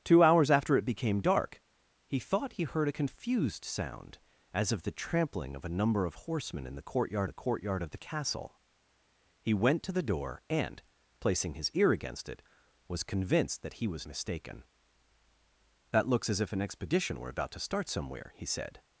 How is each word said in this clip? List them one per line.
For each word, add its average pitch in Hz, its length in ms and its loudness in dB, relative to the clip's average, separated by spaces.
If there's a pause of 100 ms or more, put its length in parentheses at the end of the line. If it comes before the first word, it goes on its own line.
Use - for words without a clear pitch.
Two 170 200 10
hours 160 280 8
after 143 260 6
it 101 80 2
became 107 360 0
dark - 400 0 (460)
he 135 120 -2
thought 233 340 -2
he 180 100 -4
heard 151 260 0
a 143 80 -2
confused 156 680 -2
sound, 58 540 -8 (340)
as 101 200 0
of 98 100 -2
the - 100 -2
trampling 90 640 -2
of 67 80 -8
a 82 120 -4
number 104 320 4
of - 180 -8
horsemen 151 400 -4
in 127 100 -8
the - 140 -10
courtyard 104 400 0
the 85 140 -10
courtyard 101 420 -2
of 85 80 -4
the - 160 -14
castle. - 560 -6 (800)
He 110 140 2
went 120 300 4
to - 80 -6
the 175 100 0
door 110 480 -4
and, - 320 -2 (380)
placing 87 340 0
his 76 180 -4
ear 190 200 4
against 64 360 -4
it, - 140 -12 (440)
was 87 160 -4
convinced 98 600 0
that - 180 -12
he 113 80 -2
was 80 180 -6
mistaken. 73 600 -8 (1300)
"That 113 160 4
looks 123 200 0
as 101 120 0
if 104 120 -2
an 98 80 -2
expedition 101 600 -2
were 123 80 -8
about 135 240 -4
to - 120 -10
start - 240 -4
somewhere," 135 460 -6
he - 120 -10
said. - 340 -8 (200)